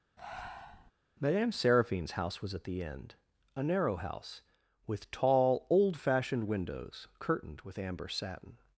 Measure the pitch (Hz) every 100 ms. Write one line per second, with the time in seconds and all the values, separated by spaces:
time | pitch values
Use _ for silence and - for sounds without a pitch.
0 | _ - - - - - - - - _
1 | _ _ 139 190 233 - 123 123 113 92
2 | 80 - 87 - 98 95 - 90 82 65
3 | - - _ _ _ - 147 190 151 90
4 | 82 - - - _ _ _ _ - 107
5 | - - 131 135 131 127 - 180 202 151
6 | - 131 123 127 104 107 87 67 50 -
7 | - _ - 160 - 80 98 107 95 90
8 | - - 98 92 - - _